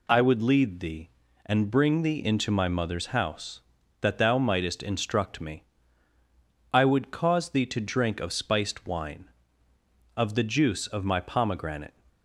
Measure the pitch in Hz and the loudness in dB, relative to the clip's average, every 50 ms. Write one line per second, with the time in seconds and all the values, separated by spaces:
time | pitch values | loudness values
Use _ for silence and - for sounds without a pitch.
0 | _ - 120 120 123 127 131 110 110 123 139 139 135 107 90 90 92 82 80 80 | _ 4 4 6 6 4 4 4 4 4 4 4 4 0 -2 -8 -8 -8 -8 -8
1 | 82 _ _ _ _ _ _ _ _ - 104 107 107 101 113 135 147 151 151 165 | -12 _ _ _ _ _ _ _ _ 0 0 0 2 2 2 2 4 4 2 2
2 | 165 156 156 143 - 107 107 104 - - 104 98 92 90 90 87 85 82 87 87 | 0 -2 -2 -2 0 0 0 0 0 0 0 2 2 0 0 -2 -2 -2 -4 -6
3 | - - - 123 98 78 76 - - - - - _ _ _ _ _ _ _ _ | -6 -2 -2 -2 -2 -2 -6 -10 -14 -16 -16 -18 _ _ _ _ _ _ _ _
4 | - 104 101 - 110 113 123 131 135 117 95 92 90 87 - - - 104 101 92 | -2 -2 2 2 2 4 4 2 2 2 2 0 0 -2 -6 -6 -6 -6 -6 -6
5 | - - - 107 95 - - - 80 78 78 - _ _ _ _ _ _ _ _ | -4 -2 -2 -2 -2 -2 -8 -12 -10 -10 -10 -12 _ _ _ _ _ _ _ _
6 | _ _ _ _ _ _ _ _ _ _ _ _ _ _ - 127 135 135 135 139 | _ _ _ _ _ _ _ _ _ _ _ _ _ _ 4 4 6 6 4 2
7 | - - - - 165 170 175 175 165 - - 139 127 127 - 123 107 98 - 131 | 0 -4 -6 -2 0 2 2 2 -2 0 -2 -2 -2 0 -2 -4 -4 -2 0 0
8 | 120 113 98 - 76 87 - - - - 107 107 104 101 - - _ 90 90 82 | 0 0 0 -4 -6 -6 -6 -8 -2 0 0 0 0 -2 -8 -10 _ -6 -4 -4
9 | 78 73 71 76 85 - _ _ _ _ _ _ _ _ _ _ _ _ _ _ | -4 -6 -10 -14 -18 -20 _ _ _ _ _ _ _ _ _ _ _ _ _ _
10 | _ _ _ 120 117 104 107 120 113 110 107 139 156 123 95 - - - - 104 | _ _ _ -2 -2 0 0 -2 -2 0 2 2 2 2 2 -2 -6 -6 -6 -4
11 | 95 98 95 90 - - - 127 117 104 92 82 - 78 76 73 73 - _ _ | -2 0 -2 -2 -2 -2 -2 0 0 0 -2 -4 -6 -8 -8 -8 -12 -14 _ _
12 | _ _ _ _ | _ _ _ _